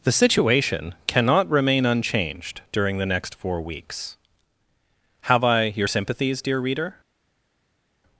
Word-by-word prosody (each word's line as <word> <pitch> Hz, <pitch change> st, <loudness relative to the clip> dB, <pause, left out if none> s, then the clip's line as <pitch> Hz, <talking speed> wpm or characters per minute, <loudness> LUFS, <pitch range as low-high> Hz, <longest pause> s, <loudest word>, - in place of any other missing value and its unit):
The -, -, +2 dB
situation 120 Hz, -, +3 dB
cannot 130 Hz, +11 st, +3 dB
remain 135 Hz, -3 st, +3 dB
unchanged 115 Hz, -, -2 dB
during 100 Hz, -1 st, -1 dB
the 95 Hz, -, -2 dB
next 90 Hz, -1 st, -3 dB
four 90 Hz, -3 st, -5 dB
weeks. 80 Hz, -2 st, -10 dB, 1.1 s
Have 125 Hz, -1 st, +4 dB
I 115 Hz, -2 st, +4 dB
your 105 Hz, -2 st, -2 dB
sympathies, 130 Hz, +6 st, -2 dB
dear 135 Hz, -1 st, -2 dB
reader? 135 Hz, +7 st, -3 dB
120 Hz, 115 wpm, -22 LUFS, 100-135 Hz, 1.1 s, Have